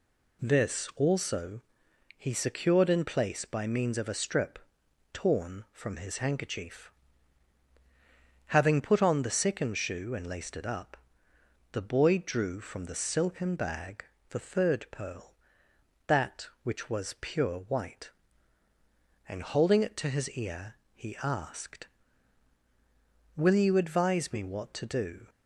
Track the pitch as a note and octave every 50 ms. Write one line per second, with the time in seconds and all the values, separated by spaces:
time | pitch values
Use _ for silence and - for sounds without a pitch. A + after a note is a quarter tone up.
0 | _ _ _ _ _ _ _ _ B2+ A#2 C#3+ C#3 A2+ - - - - - - -
1 | C#3 E3 F#3+ F#3 - - - F2+ E2+ F2+ G2+ A#2 _ _ _ _ _ _ _ _
2 | _ _ - _ - C3+ A#2 - - B2+ - - - F3 F3 F#3 F#3 E3+ F3 E3+
3 | D#3 - - C#3+ A#2 G2 - - - _ - A2 G#2+ A2 A2+ B2 B2 A#2+ A2+ A#2
4 | G#2+ A2 G#2 - - - - D3+ G#2 - _ - - _ _ _ _ _ _ _
5 | _ _ - - - F#3+ D3+ G2+ E2+ F2 F#2+ G2 G#2+ _ _ - - A2 F#2+ D#2
6 | G2 F#2+ - - B2+ C#3 C#3+ C3+ B2 - - - F2 E2+ - - - - _ _
7 | _ _ _ _ _ _ _ _ _ _ _ _ _ _ _ _ _ _ _ _
8 | _ _ _ _ _ _ _ _ _ - - D3+ C#3 D#3 D#3 C#3+ - - G#3 G3+
9 | G3 F3+ D#3+ C#3+ B2+ G#2+ - - - G3 G3 - D#3 A#2 G#2 - - - F#2+ F2
10 | F#2 A#2 B2+ G2+ F2 F2 F2+ F2 - - - D#2+ E2 A2 A#2+ F2+ F#2+ _ - -
11 | _ _ _ _ _ _ _ _ _ _ _ _ _ _ - A#2 F#2+ G2+ B2 C3
12 | D3 E3 F#3+ F#3+ F3+ - - A#2+ G#2 F#2 F2 G#2 - - - G2 F#2 F2 F#2 -
13 | - - - D#3 E3+ F#3 F3+ - F3+ F#3 F3+ - A2+ F2+ D#2+ D#2+ E2+ F#2 G#2 -
14 | - _ _ _ _ _ - A2+ - - - F#3+ F#3 F3 C#3+ A#2 - _ - -
15 | G#2 F2+ F2 D#2+ - - _ _ _ _ _ _ _ _ _ _ _ _ _ _
16 | _ - D3+ C#3+ B2+ - - - - - _ _ _ B2 A2 - - - A#2 G#2
17 | F#2+ - - _ - - - D#3+ C3+ F#2 F2 F#2 F#2+ G#2 C3+ B2+ F#2+ E2 - _
18 | - - _ _ _ _ _ _ _ _ _ _ _ _ _ _ _ _ _ _
19 | _ _ _ _ _ - G#2 F#2 F2 - - C#3+ D#3+ F3+ G#3 G#3+ G#3+ - - -
20 | - D3 C3 D3 C3 - - B2+ A#2 F#2+ E2+ F2 F#2+ G#2+ - _ _ _ _ _
21 | - A2 G#2 - - C#3 C#3 G2+ D#2 - - - - - - - - _ _ _
22 | _ _ _ _ _ _ _ _ _ _ _ _ _ _ _ _ _ _ _ _
23 | _ _ _ _ _ _ _ D3+ D#3 F3+ G3 G3+ G3+ G3 F#3+ F#3+ F3+ D#3+ D#3 F3
24 | F3 F#3 F#3 F3 - - - G#2+ G2 F#2 F#2+ G#2 - - - - - A2+ - C3
25 | G#2 F2 F2+ G2 G#2+ - _ _ _